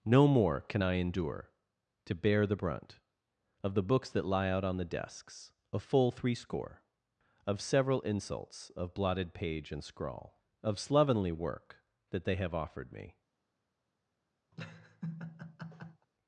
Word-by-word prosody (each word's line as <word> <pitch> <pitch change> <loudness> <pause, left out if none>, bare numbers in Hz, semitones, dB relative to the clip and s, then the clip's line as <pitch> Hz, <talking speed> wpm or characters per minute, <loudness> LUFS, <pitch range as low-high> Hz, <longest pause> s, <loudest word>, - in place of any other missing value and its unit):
No 130 +6 +10
more 120 - +5
can 100 - -1
I 90 -1 +3
endure 90 -3 -2 0.5
to - - -3
bear 105 +4 +4
the 105 - +1
brunt 100 - -4 0.6
Of 100 -1 -2
the 100 -3 +1
books 130 -1 +3
that 100 - -1
lie 95 0 +2
out 95 +1 +1
on 90 -1 -1
the 90 -2 -5
desks: - - -9 0.2
a 100 - -2
full 125 +3 +4
three 125 -1 -1
score 115 -2 -8 0.6
Of 100 0 -1
several 135 +2 +3
insults 105 -2 -5
of 90 0 -7
blotted 95 -3 -1
page 80 -2 -5
and 75 -1 -7
scrawl - - -10 0.2
Of 105 -3 -1
slovenly 130 - +4
work 85 +1 -7 0.3
that - - -5
they 95 - +1
have 95 -3 -3
offered 80 -3 -6
me. - - -15
100 Hz, 140 wpm, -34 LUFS, 90-120 Hz, 0.6 s, No